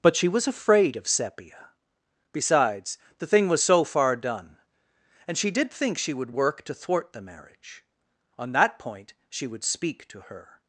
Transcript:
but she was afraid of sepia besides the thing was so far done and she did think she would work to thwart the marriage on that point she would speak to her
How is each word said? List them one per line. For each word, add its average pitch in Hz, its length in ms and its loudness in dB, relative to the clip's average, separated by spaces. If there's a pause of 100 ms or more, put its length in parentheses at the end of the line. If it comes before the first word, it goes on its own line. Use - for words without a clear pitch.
but 170 140 6
she 180 120 0
was 220 200 0
afraid 208 480 2
of 104 120 -10
sepia - 600 -8 (640)
besides 127 640 0 (220)
the 165 80 -10
thing 208 220 4
was 165 140 2
so 175 240 4
far 131 300 2
done 107 420 -8 (680)
and 170 100 -6
she 208 140 -2
did 254 200 -2
think 233 280 -4
she - 140 -4
would 127 200 -6
work 139 340 -2
to 147 80 -8
thwart - 400 -4
the 110 80 -14
marriage - 640 -20 (540)
on 123 140 -8
that 185 260 4
point 104 360 -14 (140)
she - 180 -8
would 110 180 -10
speak - 440 -6
to 98 140 -18
her - 460 -20